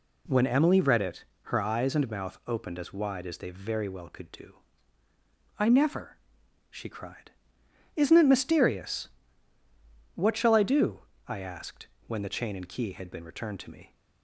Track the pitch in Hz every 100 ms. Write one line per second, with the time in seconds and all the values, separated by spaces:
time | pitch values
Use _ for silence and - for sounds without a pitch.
0 | _ _ - 131 123 127 170 190 139 117
1 | 92 - - _ - 113 104 113 131 151
2 | 123 104 92 - - 117 98 87 87 98
3 | 104 95 90 87 90 92 101 110 104 92
4 | 85 - 90 - 92 - _ _ _ _
5 | _ _ _ _ _ - 214 254 294 -
6 | 85 _ _ _ _ _ _ - - -
7 | 87 - - _ _ _ _ _ _ -
8 | 285 330 294 262 - 226 156 98 - -
9 | - _ _ _ _ _ _ _ - -
10 | _ - 196 220 233 220 202 285 156 92
11 | _ _ - 104 92 85 - - - _
12 | - 110 98 - 113 95 90 - 110 90
13 | 90 85 82 - 110 98 - 85 85 _
14 | _ _